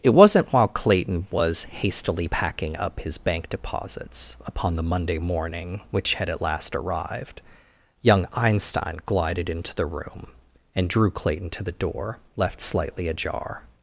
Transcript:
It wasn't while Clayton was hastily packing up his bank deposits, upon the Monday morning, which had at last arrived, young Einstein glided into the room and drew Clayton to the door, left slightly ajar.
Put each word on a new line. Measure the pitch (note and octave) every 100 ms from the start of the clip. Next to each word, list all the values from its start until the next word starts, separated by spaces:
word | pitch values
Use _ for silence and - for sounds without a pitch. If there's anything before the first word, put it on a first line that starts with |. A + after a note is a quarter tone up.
It | C3
wasn't | C#3 G#3 G3 -
while | C3 G#2+
Clayton | - - F#2+ - F2 F#2+
was | - E2+ E2
hastily | - - G2 - - F2+
packing | E2 - E2+ - D#2 D#2+
up | F2 -
his | E2 -
bank | - E2 -
deposits, | - - - - - - - - - -
upon | - F2+ E2
the |
Monday | E2 F2+ E2+ D#2+
morning, | F2 E2+ E2 E2+ E2+ F#2+ -
which | G2 -
had | - F2+
at | E2
last | D#2+ D#2 - -
arrived, | F#2 E2+ E2 A2+ C3 - - - _ _ _ _
young | A#2 G2 F#2
Einstein | - A#2 G#2 - - F2 E2 -
glided | F#2+ D#2+ F2 E2+
into | E2 -
the | - D#2
room | D#2 - - - - _ _ _ -
and | F2+
drew | A2+ G#2
Clayton | - - D#2 F#2
to | -
the | F#2+
door, | - E2+ - G#2+ A#2 - -
left | F2+ -
slightly | - F#2 D#2+ - E2+
ajar. | - E2+ - - - - _